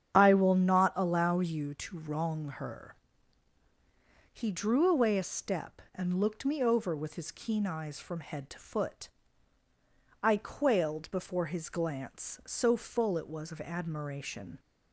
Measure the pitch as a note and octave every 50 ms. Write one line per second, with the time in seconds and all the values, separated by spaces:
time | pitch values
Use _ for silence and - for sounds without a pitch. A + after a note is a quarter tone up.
0 | _ _ - G3 G3+ G3+ G3 G3 F#3+ F#3+ F#3 F#3 F#3 F#3 F#3+ F#3 F#3+ F#3 - F3+
1 | F#3+ F3 E3+ E3+ E3+ F3 F3 F3+ F#3 E3 D#3+ D#3 D3 C#3+ D3 - - - - D#3+
2 | D#3 D#3 D3 D3+ E3 E3 D#3+ D#3 D3+ C#3+ - - C3+ B2+ A#2 - - A2+ - _
3 | _ _ _ _ _ _ _ _ _ _ _ _ _ _ _ _ _ _ _ _
4 | _ _ _ _ _ _ _ - - A3 F3+ - - G#3 A#3 C#4 E4 F#4 F4 C4
5 | A#3+ A3 G#3 F#3+ F3+ - - - - - G3 D#3+ - - _ - - _ _ -
6 | F#3 F3+ F3+ F#3 G3+ G#3+ G#3 - - C4+ D4+ D4+ B3+ A#3 A#3 A#3 - F#3+ D#3+ C#3+
7 | D3+ D#3 - - D#3 - - - - - A3 G#3+ G3+ G3 D#3+ D#3+ D#3 D3+ D3 -
8 | - - F3 E3+ D3 - - C#3+ C#3 - - - - - - A3 F3+ - - _
9 | - - _ _ _ _ _ _ _ _ _ _ _ _ _ _ _ _ _ _
10 | _ _ _ _ - A3 G#3+ G#3 - - - - C#4+ C#4 A3+ F#3 D#3+ D3+ D#3 -
11 | D#3+ - - F#3 - - F#3 F3+ E3+ D3 E3 E3+ D#3+ - - F3 E3 D#3+ C#3+ C3+
12 | C3+ - _ - - - - - - - - - - A#3 A#3+ A3 - - - A#3+
13 | A3+ G#3+ F3+ D#3+ - - D3+ D#3 D#3 D#3+ E3 D3+ - - E3+ F3 E3+ E3 D#3 D3+
14 | D3 C#3+ C#3 C#3+ C#3 - - A2 G2 F#2 G2 - _ _ _ _ _ _